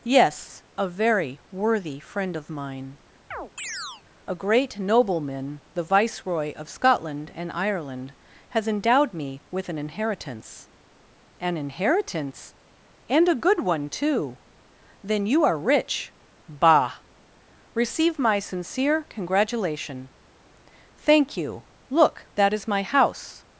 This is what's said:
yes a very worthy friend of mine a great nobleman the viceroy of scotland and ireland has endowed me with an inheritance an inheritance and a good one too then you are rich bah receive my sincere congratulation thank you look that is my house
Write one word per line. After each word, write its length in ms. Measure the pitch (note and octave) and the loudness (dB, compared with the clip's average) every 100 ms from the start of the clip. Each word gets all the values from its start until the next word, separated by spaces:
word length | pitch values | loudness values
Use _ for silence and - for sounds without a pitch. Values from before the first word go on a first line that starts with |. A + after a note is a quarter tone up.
yes 600 | A#3 C4 D#3+ - - - _ - | 4 6 6 2 -18 -20 _ -6
a 80 | F#3+ | -6
very 520 | F3 A3 G#3+ C#3+ C3 _ | 0 2 2 -2 -8 _
worthy 480 | F#3 G#3+ A3 E3+ C#3 | -4 0 0 -2 -10
friend 360 | - G3+ F#3+ | -8 -6 -4
of 140 | E3+ D3 | -6 -8
mine 500 | D3+ C#3 C3+ C3+ C#3 _ _ _ D#5 C#4 - - C6+ - A5+ - _ - | -8 -8 -8 -10 -14 _ _ _ -12 -12 -12 -12 -12 -12 -16 -20 _ -10
a 80 | |
great 460 | F3 F#3+ A#3 C#4 G3+ | -6 2 2 2 -4
nobleman 800 | F#3+ A3+ G#3 E3+ C#3+ C3+ C3+ D3 _ | 2 4 4 0 -2 -6 -8 -10 _
the 100 | F3+ | -8
viceroy 720 | D#3+ G3 A3 - F#3 E3+ D3+ | 2 2 2 -4 -4 -4 -4
of 160 | - D#3 | -8 -14
scotland 600 | - C4 B3 D#3+ D3 D#3 - | 0 2 2 0 -8 -8 -10
and 160 | F3 | -8
ireland 600 | E3 G3+ F#3+ C#3+ B2+ C3+ - - - - | -4 -2 -2 -6 -8 -10 -14 -20 -20 -4
has 200 | A3+ G#3+ | -2 -2
endowed 420 | G#3 A3+ C4 D4 | 0 4 4 2
me 320 | E3 C#3+ C3+ _ | -2 -8 -8 _
with 160 | F#3 F3+ | -6 -4
an 100 | D#3 | -6
inheritance 920 | D3+ F#3 A3 G3+ D3 A2+ - - - _ _ _ _ _ _ _ | -6 -4 -4 -4 -8 -12 -14 -20 -20 _ _ _ _ _ _ _
an 180 | F3+ E3+ | -4 -4
inheritance 960 | C#3+ C#3 G3+ F#4 G#4+ E3 C#3 - - - _ _ _ _ - | -6 -2 0 0 -2 -6 -6 -10 -20 -20 _ _ _ _ 0
and 200 | C#4 F4 | 4 4
a 60 | |
good 280 | C4+ D#4+ G4 | 4 2 2
one 280 | G3+ D#3 C#3+ | 2 0 -2
too 480 | - D4 C4+ C#3 C3 _ - _ _ - - | -2 0 0 -2 -8 _ -20 _ _ -20 -16
then 240 | G3 G#3+ G3+ | -4 -2 2
you 160 | D4 | 4
are 160 | C#4 D#3 | 4 2
rich 560 | F3 C#4+ - - - _ _ _ - | 2 2 0 -8 -8 _ _ _ -20
bah 500 | D3 E3+ D#3 B2 - - _ _ _ _ - _ | 2 6 6 4 -6 -20 _ _ _ _ -20 _
receive 420 | A3+ A#3+ - E4 D#4+ | -2 -2 2 0 2
my 220 | A#3+ G3+ | 0 0
sincere 680 | - F3+ F3+ - C4+ D#4 D4 | -2 -8 -6 -2 0 0 -2
congratulation 1000 | - E3+ F#3+ G#3+ A#3+ F3+ D3+ - B2+ C3 _ _ _ _ _ - - - - | -8 0 2 2 0 -2 -4 -8 -10 -12 _ _ _ _ _ -20 -20 -20 -4
thank 400 | - D4+ C4+ - | 4 6 4 -2
you 280 | C#3+ G2+ - - _ | -4 -6 -12 -20 _
look 380 | C#4+ D4+ - - - | 4 4 2 -8 2
that 180 | G3 | 2
is 140 | G#3 A3 | 2 -2
my 160 | G3+ | -2
house 600 | G3 C#4 F#3 F2+ - - - | 2 2 2 0 -14 -18 -20